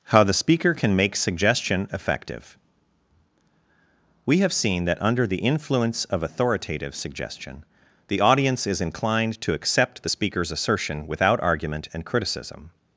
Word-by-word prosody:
How 110 -1 +7
the 100 - +1
Speaker 165 - +3
Can 115 -10 0
Make 95 +1 +3
Suggestion 100 +1 +1
Effective - - -6 1.7
We 145 +8 +4
have 190 -2 +3
seen 105 - +1
that 85 0 -1
under 120 +5 +2
the 95 -4 -2
influence 125 - 0
of 95 - -3
authoritative 80 - -3
suggestion - - -9 0.5
the 100 - -1
audience 130 +2 +4
is 95 -2 -2
inclined 110 +6 -1
to - - -2
accept - - +1
the - - -3
speaker's - - -1
assertion 75 +1 -2
without 80 0 +2
argument 75 -1 -2
and 80 0 -9
criticism. 80 - -4
105 Hz, 140 wpm, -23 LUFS, 85-125 Hz, 1.7 s, How